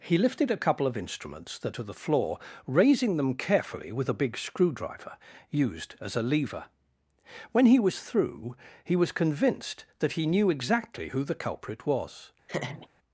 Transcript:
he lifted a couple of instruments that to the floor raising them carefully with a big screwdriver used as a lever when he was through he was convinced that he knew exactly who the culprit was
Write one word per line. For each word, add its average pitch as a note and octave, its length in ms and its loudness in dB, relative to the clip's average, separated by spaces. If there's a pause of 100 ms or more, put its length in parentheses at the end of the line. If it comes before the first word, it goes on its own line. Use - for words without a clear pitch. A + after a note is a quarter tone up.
he E3+ 140 2
lifted B3 320 2
a E3 80 0
couple C#3+ 300 2
of A#2 100 -2
instruments E2 640 -10
that A2+ 160 -6
to A#2 100 -6
the G2+ 100 -8
floor G#2+ 460 0 (260)
raising G3+ 520 4
them C3+ 160 2
carefully - 580 -2
with B2+ 160 -2
a G#2+ 120 -2
big C3 180 0
screwdriver - 800 -2 (320)
used A2 500 -2
as G2+ 160 -8
a A#2 60 0
lever B2+ 460 -2 (840)
when B3 140 6
he A#3+ 140 10
was G3 200 2
through C3+ 560 -2 (280)
he F3+ 120 0
was F3 160 2
convinced E3 720 0 (160)
that D3+ 140 0
he D#3 120 -2
knew F#3+ 240 4
exactly C3 600 -2
who C#3 160 -2
the D#3+ 100 -4
culprit - 500 -8
was A#2+ 460 -4 (840)